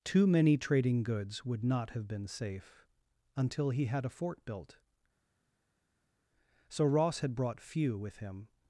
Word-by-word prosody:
Too 195 Hz, +1 st, +5 dB
many 160 Hz, -4 st, +7 dB
trading 125 Hz, -3 st, +2 dB
goods 110 Hz, +1 st, -5 dB
would 120 Hz, -3 st, -4 dB
not 125 Hz, -2 st, 0 dB
have 115 Hz, -3 st, -7 dB
been 100 Hz, -2 st, -7 dB
safe 95 Hz, -2 st, -10 dB, 0.5 s
until 135 Hz, +2 st, 0 dB
he 140 Hz, +3 st, 0 dB
had 135 Hz, +2 st, -2 dB
a -, -, -2 dB
fort 175 Hz, +7 st, -7 dB
built, 100 Hz, -, -11 dB, 1.9 s
so 155 Hz, -, 0 dB
Ross 155 Hz, +3 st, +3 dB
had 140 Hz, -5 st, -2 dB
brought 120 Hz, -3 st, -3 dB
few 145 Hz, -9 st, -2 dB
with 105 Hz, -2 st, -10 dB
him. 100 Hz, 0 st, -12 dB
125 Hz, 150 wpm, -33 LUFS, 110-145 Hz, 1.9 s, many